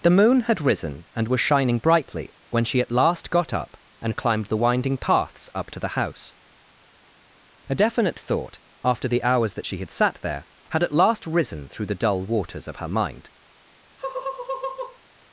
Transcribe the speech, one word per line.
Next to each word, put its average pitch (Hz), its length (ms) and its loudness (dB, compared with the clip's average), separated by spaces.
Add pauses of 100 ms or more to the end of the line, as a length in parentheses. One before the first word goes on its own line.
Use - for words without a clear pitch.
The 175 60 6
moon 214 320 6
had 220 200 0
risen 87 440 0 (100)
and 113 120 0
was 120 120 2
shining 131 380 2
brightly 156 560 0 (160)
when 117 160 2
she 123 160 0
at 120 100 -4
last 143 380 2
got 175 240 0
up - 240 -6 (240)
and 110 160 -2
climbed 110 300 0
the 110 100 0
winding 123 400 2
paths - 560 -2
up 95 180 -6
to - 80 -10
the 92 100 -4
house. - 440 -6 (1400)
A 135 60 0
definite 208 440 2
thought, 80 380 -4 (260)
after 127 240 0
the 120 140 0
hours 120 320 2
that - 140 -8
she 92 140 -4
had 92 120 -8
sat - 320 0
there, 76 240 -4 (220)
had 160 160 2
at 156 80 -4
last 190 340 2
risen 135 400 -2
through 101 200 -6
the 98 140 -4
dull 98 240 0
waters 98 440 -4
of 76 80 -10
her 82 120 -8
mind. 82 400 -4 (2000)